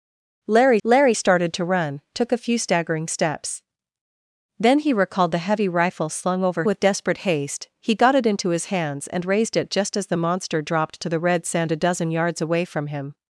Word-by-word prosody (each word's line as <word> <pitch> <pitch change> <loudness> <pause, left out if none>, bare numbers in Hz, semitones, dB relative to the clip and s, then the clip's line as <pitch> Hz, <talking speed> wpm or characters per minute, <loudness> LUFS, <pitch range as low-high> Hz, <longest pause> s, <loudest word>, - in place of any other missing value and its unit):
Larry 230 +1 +5
larry 245 0 +5
started 175 -5 +2
to 180 - -2
run, 165 -6 -2
took 240 0 -2
a 245 - +2
few 235 0 -2
staggering 165 -5 -1
steps. - - -3 1.0
Then 250 +7 +5
he 300 -2 +1
recalled 185 -4 +1
the 175 - 0
heavy 210 +3 0
rifle 170 -2 -1
slung 185 +2 -2
over 180 -3 0
with 205 -2 0
desperate 195 -2 0
haste, 145 -8 -3
he 230 - 0
got 245 +6 +5
it 265 -3 +2
into 200 -4 0
his 170 -1 -1
hands 155 -7 -4
and 180 0 -5
raised 210 +4 0
it - - -1
just 195 +1 -1
as 200 -2 -3
the 175 - -1
monster 170 -1 -2
dropped 155 0 -3
to 175 - -5
the 165 -1 -1
red 175 -1 0
sand 165 -3 -1
a - - +1
dozen 175 +1 -1
yards 165 +1 -2
away 170 +2 0
from 155 -4 -6
him. 145 -1 -9
180 Hz, 200 wpm, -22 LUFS, 165-210 Hz, 1.0 s, Larry